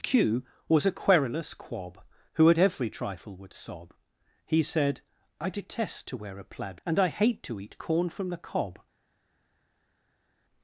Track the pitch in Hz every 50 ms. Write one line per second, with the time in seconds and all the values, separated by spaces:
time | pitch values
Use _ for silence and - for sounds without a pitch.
0 | - - - 247 170 110 110 127 - - _ _ _ _ 160 151 143 190 - -
1 | - - 190 160 139 120 123 165 156 - - - - - 123 101 90 90 90 -
2 | - - _ _ _ _ _ - 160 165 170 160 185 196 - - 131 107 - -
3 | 127 104 95 - - 107 95 90 98 92 - - - - 95 82 87 87 - _
4 | _ _ _ _ _ _ _ _ _ _ 160 160 147 - - 160 143 143 139 -
5 | _ _ _ _ _ _ _ _ 156 180 - 208 185 - - - 220 - - -
6 | - - - 110 104 101 95 98 95 _ - - 113 98 90 - _ 175 160 196
7 | 190 165 - - 208 247 226 - - - 117 98 101 107 - _ - - 160 165
8 | 180 175 - - 185 180 175 175 - - - 180 120 95 85 - _ _ _ _
9 | _ _ _ _ _ _ _ _ _ _ _ _ _ _ _ _ _ _ _ _
10 | _ _ _ _ _ _ _ _ _ _ _ _